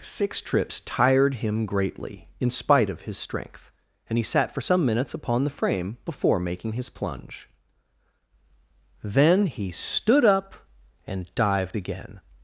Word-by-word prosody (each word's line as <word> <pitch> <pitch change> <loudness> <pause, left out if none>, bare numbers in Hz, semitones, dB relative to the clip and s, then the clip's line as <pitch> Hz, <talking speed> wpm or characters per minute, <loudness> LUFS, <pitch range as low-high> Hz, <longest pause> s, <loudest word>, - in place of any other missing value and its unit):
Six - - -3
trips - - -1
tired 135 +2 +3
him 110 -1 -2
greatly 100 -2 -4
in 125 - +1
spite 125 -2 +4
of 95 - -7
his - - -7
strength, - - -7 0.4
and 115 - -1
he 115 - +1
sat - - +1
for - - -4
some 180 -4 +2
minutes 120 +2 0
upon 125 -3 -1
the 145 - 0
frame 100 -6 -3
before 140 - 0
making 90 +5 -5
his 125 +2 -5
plunge. - - -9 1.5
Then 160 - +4
he 105 - -5
stood 235 - +4
up 195 -3 +4 0.5
and 90 -2 -8
dived 100 -3 0
again. 100 -4 -8
120 Hz, 145 wpm, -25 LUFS, 100-140 Hz, 1.5 s, spite